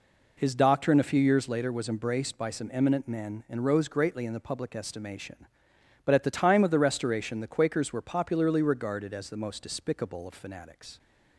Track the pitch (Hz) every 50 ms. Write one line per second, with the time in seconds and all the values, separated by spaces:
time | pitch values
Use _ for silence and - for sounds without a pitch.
0 | _ _ _ _ _ _ _ _ 143 135 127 123 135 135 139 135 - - 151 143
1 | 131 - - 143 139 135 135 135 127 123 117 117 120 127 120 120 110 117 113 104
2 | 113 120 123 127 139 - - _ 113 110 104 - 113 104 117 127 135 139 139 139
3 | - - 117 113 107 104 104 107 - - 117 117 120 139 143 160 151 - - 147
4 | 151 175 - 127 120 113 113 110 _ - 139 127 123 120 - 110 104 - - 110
5 | 104 101 98 92 - - - _ - _ _ _ _ _ _ _ _ _ _ _
6 | _ - 143 135 - 139 - - - 180 196 208 202 175 160 147 147 139 - -
7 | - 123 113 110 104 - 123 110 110 - - - 160 156 - 160 139 - - 117
8 | - - - 175 170 - 175 160 160 160 160 156 156 147 139 120 117 107 101 104
9 | 101 98 101 101 98 - 107 107 110 104 95 - - - - - _ - 151 -
10 | 120 95 - 87 87 92 - - - 98 98 90 85 80 - _ - - - _
11 | _ _ _ _ _ _ _